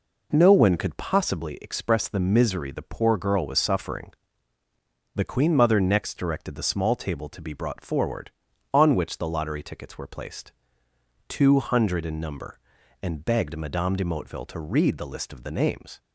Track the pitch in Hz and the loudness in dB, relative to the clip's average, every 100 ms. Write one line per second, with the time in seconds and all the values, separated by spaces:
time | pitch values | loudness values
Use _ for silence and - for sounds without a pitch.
0 | _ _ _ 151 180 196 107 87 90 - | _ _ _ 6 8 8 6 4 -2 -6
1 | - 196 - 90 80 69 - - - 113 | 0 0 0 -4 -6 -10 -10 -10 -2 -2
2 | - 101 90 113 120 92 69 - - - | 0 -2 2 4 4 0 -4 -8 -12 -2
3 | 113 104 98 98 73 - - 98 - 53 | 0 2 0 0 0 -4 -2 -2 -2 -8
4 | - _ _ _ _ _ _ _ _ _ | -10 _ _ _ _ _ _ _ _ _
5 | _ - 98 - 156 151 117 107 92 104 | _ -4 -2 2 4 4 6 4 4 2
6 | - - 87 78 - 73 71 98 98 120 | -2 -6 -6 -4 -8 -6 -4 -2 0 0
7 | - 78 73 - 80 73 78 67 - 151 | -4 -6 -8 -10 -10 -6 -8 -8 -4 -2
8 | 82 53 - _ _ _ _ 139 156 104 | -2 -4 -12 _ _ _ _ 2 4 4
9 | 82 - 82 80 76 76 - - - - | 0 -4 -4 -2 -2 -6 -8 -14 -14 -12
10 | 69 - - - - _ _ _ _ _ | -12 -10 -12 -14 -18 _ _ _ _ _
11 | _ _ _ - 139 139 - 123 107 87 | _ _ _ 2 4 4 2 2 2 0
12 | 80 78 80 71 - - _ _ _ _ | -4 -6 -6 -8 -12 -16 _ _ _ _
13 | 92 78 78 117 78 78 78 82 90 95 | -6 -4 0 0 -2 -6 -4 -2 -2 0
14 | 87 80 - 69 62 85 78 120 170 76 | -2 -4 -6 -10 -8 -10 -4 0 0 -2
15 | 71 67 - 65 71 82 143 - - - | -8 -8 -10 -10 -8 -2 -2 -4 -14 -20
16 | _ | _